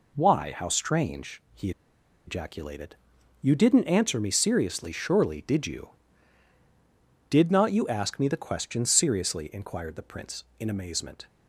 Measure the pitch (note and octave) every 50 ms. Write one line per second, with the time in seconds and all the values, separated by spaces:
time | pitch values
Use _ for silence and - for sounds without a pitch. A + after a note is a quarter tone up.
0 | _ _ _ C#3 D#3 G3 E3 D#2 D2 D2+ - - F2+ E2+ - - - - D3+ E3+
1 | D3 E2 C#2+ C#2 C2 - - - _ _ _ - - F#2+ F2 _ _ _ _ _
2 | _ _ _ _ _ - - F#2 D#2 - - - D2+ D2 D2 C#2+ D2+ - - _
3 | _ _ _ _ _ _ _ _ - C3 D3 C#3 G#3 B3 C#4 B3+ - - F3 G3+
4 | A#3 - - A#2 G#2+ G2+ - - - G3+ B3 G#3 A2+ F2+ - - - E2 E2 -
5 | - - E3 G#3+ D#3 F2 D#2 D2+ - - C3+ - C#3 - C2 B1+ - - _ _
6 | _ _ _ _ _ _ _ _ _ _ _ _ _ _ _ _ _ _ _ _
7 | _ _ _ _ _ _ - D3 E3+ E3 G3 F#3+ G#3 A3 G3 G#3+ A3+ - A#2 G#2+
8 | G2+ - - - C#3 C#3 B2+ - - - F#2 F2 - _ - A#2 A#2+ - - -
9 | - D3+ A2 F#2 F2 - - F2 D2+ D2+ - G2 F#2 - - F2 E2+ D#2+ E2 -
10 | - _ - - - - - - - _ _ _ A2+ A2 G2+ F#2+ F2+ F2 E2 -
11 | C#2+ C#2 C2+ - - _ _ _ _